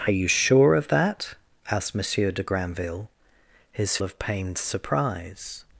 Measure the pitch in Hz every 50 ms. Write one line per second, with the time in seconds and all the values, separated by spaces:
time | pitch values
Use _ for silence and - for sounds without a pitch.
0 | - 107 101 95 92 87 - - - - 131 135 139 151 160 156 147 - 147 143
1 | 165 208 208 - - - - - _ _ _ _ _ - 107 101 - - - 104
2 | 95 - - - 104 98 110 - 95 - 95 95 92 90 85 87 90 85 82 92
3 | 107 - _ _ _ _ _ _ _ _ _ - _ _ - - 104 98 - -
4 | 98 92 - _ - - 104 98 95 92 90 - - - - 98 - - 147 143
5 | 143 127 95 87 85 85 98 - - - - - - _ -